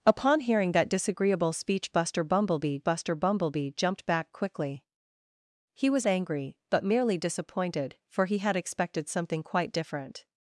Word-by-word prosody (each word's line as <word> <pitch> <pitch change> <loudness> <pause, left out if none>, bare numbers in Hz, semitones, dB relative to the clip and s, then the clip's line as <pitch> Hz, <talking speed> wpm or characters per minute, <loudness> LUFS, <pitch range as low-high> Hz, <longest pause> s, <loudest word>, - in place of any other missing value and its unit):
Upon 265 +7 +6
hearing 220 -9 +2
that 170 -2 +4
disagreeable 190 -2 +2
speech 195 +4 -2
Buster 170 0 +1
Bumblebee 160 -5 +1
Buster 170 +1 0
Bumblebee 160 -5 0
jumped 185 +1 0
back 165 -2 0
quickly. 150 -9 -5 0.9
He 270 - +1
was 270 -3 +2
angry 170 -8 -1
but - - +3
merely 215 0 +2
disappointed, 170 -3 -3
for 190 - +1
he 205 +2 0
had 200 -1 +1
expected 175 -3 -3
something 165 -1 -3
quite 175 +1 -1
different. 150 -5 -6
175 Hz, 145 wpm, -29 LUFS, 160-195 Hz, 0.9 s, Upon